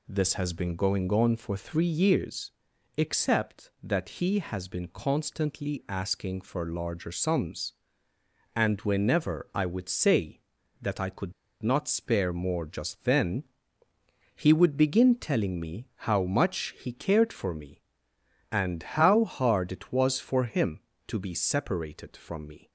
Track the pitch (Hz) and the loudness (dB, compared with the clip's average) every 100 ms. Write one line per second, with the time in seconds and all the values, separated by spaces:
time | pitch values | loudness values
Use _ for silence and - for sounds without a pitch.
0 | - 98 92 - 92 87 87 85 98 98 | -4 -2 0 0 -4 -2 -4 0 0 2
1 | 92 104 120 117 - 98 - 160 175 156 | 2 4 4 2 -2 -6 -2 -2 0 2
2 | 196 135 80 - - _ _ _ _ - | 4 4 0 -10 -14 _ _ _ _ -2
3 | 156 - - 180 107 - - _ 98 98 | -2 -2 0 0 0 -12 -20 _ -2 -2
4 | 92 - 175 202 - 104 92 90 87 - | -2 -2 0 0 -2 -6 -4 -6 -6 -6
5 | - 147 - - 151 - 147 147 - 95 | -2 -2 -2 -4 -4 -2 -6 -6 -4 -4
6 | 95 - 95 95 - 92 85 85 85 85 | -4 -4 -4 -6 -6 -4 -4 -2 -4 -4
7 | - - - 160 85 - - _ _ _ | -8 -4 0 0 -2 -6 -12 _ _ _
8 | _ _ _ _ _ 117 110 101 104 98 | _ _ _ _ _ 0 0 0 0 2
9 | 104 165 104 78 - - 92 90 90 - | 2 2 0 -6 -6 -4 -2 -4 -6 0
10 | 196 160 78 - _ _ _ _ 101 95 | 2 2 0 -14 _ _ _ _ -6 -2
11 | 95 - 92 - _ _ 110 139 - - | -4 -4 -10 -10 _ _ 0 0 -2 -8
12 | - 110 90 87 92 87 78 - 78 - | 0 2 2 0 -2 -2 -4 -6 -8 -4
13 | - 143 92 107 - _ _ _ _ _ | 2 2 2 -2 -6 _ _ _ _ _
14 | _ _ _ - 147 156 175 139 151 185 | _ _ _ 2 4 6 6 4 4 6
15 | 254 240 - 131 98 87 82 90 - _ | 6 4 0 0 0 -2 -4 -6 -10 _
16 | - 104 92 101 180 - - - 127 120 | 0 2 2 2 2 0 -10 -8 -10 -6
17 | - 208 226 - 95 80 73 - _ _ | 2 4 4 0 -4 -4 -10 -18 _ _
18 | _ _ _ _ _ 104 92 85 - - | _ _ _ _ _ -2 0 -4 -4 2
19 | 165 214 208 - 127 101 90 95 - 131 | 4 4 2 0 2 2 0 -6 -4 0
20 | 131 - - 131 120 190 113 78 _ _ | 0 -2 -2 -2 0 0 -2 -4 _ _
21 | - 107 92 85 - 147 - 90 80 73 | -6 -6 -4 -6 -2 -4 -2 -4 -4 -10
22 | 76 - - 80 76 76 _ | -16 -18 -10 -8 -8 -14 _